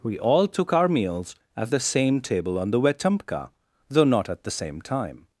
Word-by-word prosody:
We 110 Hz, -4 st, -4 dB
all 195 Hz, -, +4 dB
took 185 Hz, -3 st, -2 dB
our 170 Hz, +2 st, +5 dB
meals 90 Hz, -, -2 dB, 0.2 s
at 110 Hz, 0 st, -5 dB
the 140 Hz, -, +1 dB
same 135 Hz, +1 st, +2 dB
table 90 Hz, -7 st, -2 dB
on 95 Hz, +2 st, -3 dB
the 120 Hz, -, +3 dB
Wetumpka, 145 Hz, -, 0 dB, 0.4 s
though 155 Hz, +3 st, +5 dB
not 120 Hz, -8 st, +2 dB
at -, -, -8 dB
the -, -, -7 dB
same 80 Hz, +1 st, -6 dB
time. 110 Hz, -, -6 dB
125 Hz, 200 wpm, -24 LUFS, 90-145 Hz, 0.4 s, our